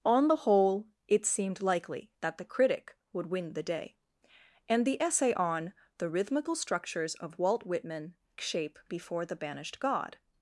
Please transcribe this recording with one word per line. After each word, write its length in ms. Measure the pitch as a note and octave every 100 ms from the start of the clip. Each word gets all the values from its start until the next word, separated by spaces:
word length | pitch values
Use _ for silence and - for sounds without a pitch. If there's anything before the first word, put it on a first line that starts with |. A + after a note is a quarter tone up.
On 240 | - B3 D4+
the 100 | D#4
whole, 500 | - G3+ G3 G3 G#3+ _ _
it 180 | G#3
seemed 360 | G#3+ - F#3+ F3+
likely 500 | F#3+ F3 - C#3 - _
that 160 | D#3+ -
the 80 |
critic 500 | G#3+ - B3+ E3 - - _
would 140 | F#3+ E3+
win 260 | F#3 E3+
the 80 | D#3+
day, 320 | E3 E3 - _ _ _ _ - - _ -
and 180 | A3+
the 160 | A#3+ -
essay 320 | E4 - B3+
on 400 | A#3 E3+ E3 E3 - _ -
"The 100 | E3+
Rhythmical 460 | E3+ G3+ C#4+ D4
Structures 580 | - - F3 - F3 D#3+
of 220 | - E3 D#3+
Walt 280 | F3+ A3+
Whitman" 500 | F3+ F3 E3 D#3+ D#3 - _ -
shape 400 | - F3+ D3+ - _
before 380 | E3+ - E3+ E3+
"The 100 | F3+
Banished 440 | D3+ C#3 D3+ -
God." 380 | C4+ G#3+ - - _ _